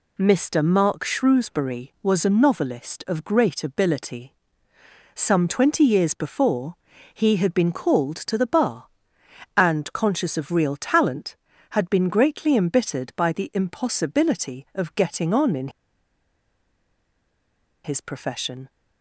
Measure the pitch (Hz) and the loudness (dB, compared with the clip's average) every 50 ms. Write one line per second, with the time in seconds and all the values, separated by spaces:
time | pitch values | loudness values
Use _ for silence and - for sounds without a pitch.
0 | _ _ _ - 190 202 202 170 - - - 165 147 170 180 196 196 202 - - | _ _ _ 0 2 2 4 2 0 -2 0 0 2 4 4 4 4 2 0 -2
1 | - - - - - 262 269 254 226 - _ 156 139 131 123 120 123 - _ _ | -6 -6 -4 2 4 4 4 4 2 -2 _ -4 -4 -4 -6 -8 -10 -14 _ _
2 | - 196 190 175 - 196 196 220 262 294 247 - 147 127 123 123 - - - - | 0 0 0 2 2 2 4 6 4 4 4 2 -2 -4 -4 -10 -12 -16 -16 -14
3 | - - 175 156 - - 208 240 240 190 - - - 139 _ - 196 180 156 135 | -6 -6 -6 -6 -4 0 2 2 2 2 0 -4 -8 -6 _ 0 0 0 0 -2
4 | - - 131 120 120 131 _ _ _ _ _ _ _ _ _ _ _ - - - | -4 -10 -12 -12 -14 -18 _ _ _ _ _ _ _ _ _ _ _ -20 -20 -20
5 | _ _ _ - - - 208 180 175 170 - - 254 294 - - 302 247 214 190 | _ _ _ -10 -2 0 2 2 2 0 0 2 2 2 4 4 2 4 4 2
6 | 175 151 - _ 160 - - - 277 226 143 120 127 160 175 _ _ _ _ - | 2 0 -2 _ -8 -10 -2 0 0 0 0 -2 -6 -10 -14 _ _ _ _ -20
7 | - - _ - 220 214 220 180 196 190 - 185 170 175 170 - - 349 311 185 | -20 -20 _ 0 2 2 2 2 0 0 2 2 0 0 -2 -2 0 2 2 2
8 | 139 139 165 - - - 226 214 247 233 - 330 269 139 113 117 - _ _ _ | 2 -2 -6 -10 -8 -6 -4 -4 -2 0 2 2 2 0 -4 -10 -20 _ _ _
9 | _ _ _ _ _ _ - - - _ _ - 185 170 160 151 147 - _ - | _ _ _ _ _ _ -20 -20 -20 _ _ 2 4 4 2 0 -4 -6 _ -2
10 | 226 208 185 - - 165 - 160 143 - 175 170 156 139 143 - - - - 339 | 0 0 0 -2 -4 -4 -4 -6 -6 -2 0 0 0 0 -2 -6 -4 0 2 2
11 | 277 147 127 143 - - - _ _ _ _ _ _ _ - 214 185 - - 185 | 2 2 -2 -4 -10 -14 -20 _ _ _ _ _ _ _ -2 -2 -2 0 0 0
12 | 185 180 - 208 262 311 - - - 311 285 226 180 170 - 254 226 - - 131 | 0 2 2 2 2 2 0 -2 0 2 2 2 2 2 2 0 0 0 -6 -6
13 | 127 - _ - 175 165 160 - 196 - _ 196 190 175 - - - 233 - - | -8 -8 _ -2 0 0 0 -2 -6 -4 _ -4 -4 -4 -6 -6 -6 -6 -4 -4
14 | 170 147 - 277 330 330 226 - - - 127 131 - _ _ 190 180 156 _ - | -6 -2 0 0 2 2 0 -2 -6 -10 -12 -14 -16 _ _ -6 -6 -6 _ -2
15 | 185 160 - - 175 160 170 - 311 262 160 131 131 139 - _ _ _ _ _ | -2 -2 -2 -4 -2 0 0 0 0 0 0 -2 -6 -8 -12 _ _ _ _ _
16 | _ _ _ _ _ _ _ _ _ _ _ _ _ _ _ _ _ _ _ _ | _ _ _ _ _ _ _ _ _ _ _ _ _ _ _ _ _ _ _ _
17 | _ _ _ _ _ _ _ _ _ _ _ _ _ _ _ _ _ - 143 - | _ _ _ _ _ _ _ _ _ _ _ _ _ _ _ _ _ -8 -8 -8
18 | _ - 147 131 - 143 123 - - - 123 127 135 - _ _ _ _ _ _ | _ -10 -12 -8 -8 -8 -8 -6 -10 -10 -10 -12 -16 -18 _ _ _ _ _ _